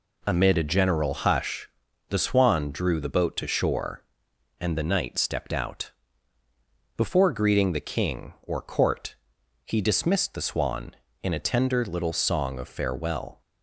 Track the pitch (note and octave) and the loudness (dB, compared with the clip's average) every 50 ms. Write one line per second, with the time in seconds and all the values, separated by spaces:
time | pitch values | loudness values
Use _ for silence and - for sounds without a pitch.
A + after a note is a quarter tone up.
0 | _ _ _ _ - G#2 F#2 F2 F#2+ G2 F#2 E2+ D#2 D2 E2 G2 F#2+ F#2 F2 D#2 | _ _ _ _ -4 0 2 4 4 4 4 2 0 0 2 2 2 2 2 2
1 | D2+ C#2+ C#2 - - F#2+ E2 C2+ - - - - - _ _ _ _ _ _ _ | 0 -2 -2 0 0 2 2 2 -2 -4 -10 -10 -12 _ _ _ _ _ _ _
2 | _ _ G2 F#2+ - - - B2+ C3 A#2+ F#2 D#2 D2 C#2+ C#2+ - F2+ F2+ E2+ D#2 | _ _ -4 -2 -2 2 2 4 4 6 4 2 0 -4 -4 0 0 2 2 2
3 | C#2+ C#2+ - F2+ F2 D#2 - - D2+ D2 - - F#2 E2 C#2 A#1 G1+ G1+ G1+ - | -2 0 2 2 2 2 -2 -4 -6 -4 -2 0 0 0 0 -2 -4 -6 -10 -12
4 | _ _ _ _ _ _ _ _ _ _ _ _ F2+ F2 E2 D#2 D2+ D#2+ G2 F2+ | _ _ _ _ _ _ _ _ _ _ _ _ -2 -2 0 0 0 0 0 0
5 | C2+ A#1+ - - - - - B1+ - - D#2 C#2 A#1 G#1+ - _ - - _ _ | 0 -2 -4 -4 -4 -2 -4 -6 -4 -4 -4 -4 -4 -6 -8 _ -14 -14 _ _
6 | _ _ _ _ _ _ _ _ _ _ _ _ _ _ _ _ _ _ _ - | _ _ _ _ _ _ _ _ _ _ _ _ _ _ _ _ _ _ _ -4
7 | A2+ - - F#3 G3 F3+ A#2+ G2+ G#2 G#2 G#2 G2+ G2 F#2+ D#2+ D2+ - - - A#2 | -4 2 4 4 4 4 2 2 4 4 6 6 4 2 0 -2 -4 -2 -2 0
8 | G#2 D#2+ C2+ A1+ G1+ - - _ _ - E2 C2 - - - - B2+ F2 B1+ - | 0 0 -2 -6 -10 -14 -16 _ _ -6 -6 -6 -6 -4 2 2 2 2 2 -2
9 | - - - _ _ _ _ _ _ _ _ _ _ - - A2 F#2+ G#2+ G2 - | -8 -14 -14 _ _ _ _ _ _ _ _ _ _ -2 -2 0 2 0 0 0
10 | - E3 G3 F#3 - - - - - - - D#2+ D2 C2 A1+ A1+ A#1 - - _ | 0 0 0 0 -2 -4 -6 -8 -8 -4 -2 -2 0 0 -2 -4 -8 -10 -14 _
11 | _ _ _ _ - F#2+ E2+ D#2 - - - - C3 B2+ B2+ B2 A#2+ G#2 E2 F2 | _ _ _ _ -4 -2 -2 -2 -2 -2 0 0 0 2 0 -2 -2 -2 -2 -2
12 | E2+ E2 D#2+ - - - F#2 D#2 C#2 C2 C2+ B1+ C2 - - - C#2+ B1+ B1+ B1+ | -2 -2 -2 -2 -2 0 0 0 0 -2 -4 -6 -10 -10 -6 -4 -4 -4 -4 -4
13 | D2+ E2 E2 B1+ - G1+ - _ _ _ _ _ | -4 -4 -4 -4 -6 -10 -14 _ _ _ _ _